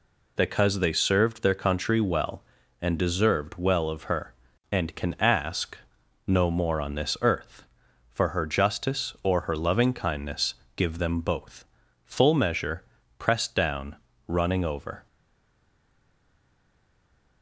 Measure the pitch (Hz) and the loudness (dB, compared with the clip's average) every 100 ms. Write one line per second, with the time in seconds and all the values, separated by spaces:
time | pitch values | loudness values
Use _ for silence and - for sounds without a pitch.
0 | _ _ _ - 92 - 101 98 87 80 | _ _ _ -2 0 2 2 2 0 0
1 | - 98 113 - 98 95 98 92 - 113 | 2 4 2 2 0 2 0 0 0 0
2 | 101 82 - - _ _ _ _ 87 80 | 2 0 -2 -6 _ _ _ _ -2 0
3 | 87 90 107 82 73 - 92 90 80 80 | 0 2 2 2 -4 -2 2 2 0 -4
4 | - 82 - _ _ _ _ 98 82 - | -4 -4 -4 _ _ _ _ -2 -2 -4
5 | 90 78 110 98 76 - - - _ _ | -4 0 2 2 -2 -8 -10 -12 _ _
6 | _ _ - 95 87 85 85 80 71 73 | _ _ 0 2 2 0 0 -2 -2 -4
7 | 73 - 123 87 - - - _ _ _ | -6 0 0 0 -6 -20 -20 _ _ _
8 | _ - 87 87 80 - 98 - - 135 | _ -2 0 0 -2 2 0 0 -4 -4
9 | - - 95 90 - 78 82 98 123 123 | -8 -4 0 0 0 -2 0 2 2 0
10 | 87 73 73 71 - - _ - 87 80 | -4 -4 -6 -4 -6 -6 _ -2 -2 0
11 | 85 82 82 82 - - - _ _ _ | -2 0 0 -2 -6 -20 -20 _ _ _
12 | _ - 135 160 92 85 76 82 _ _ | _ 4 4 4 0 -2 -4 -6 _ _
13 | _ _ - 113 - - 80 69 69 - | _ _ 0 0 0 0 0 -2 -8 -14
14 | _ _ - 87 87 92 85 71 - - | _ _ -2 0 2 2 0 -4 -8 -12
15 | _ _ _ _ _ _ _ _ _ _ | _ _ _ _ _ _ _ _ _ _
16 | _ _ _ _ _ _ _ _ _ _ | _ _ _ _ _ _ _ _ _ _
17 | _ _ _ _ | _ _ _ _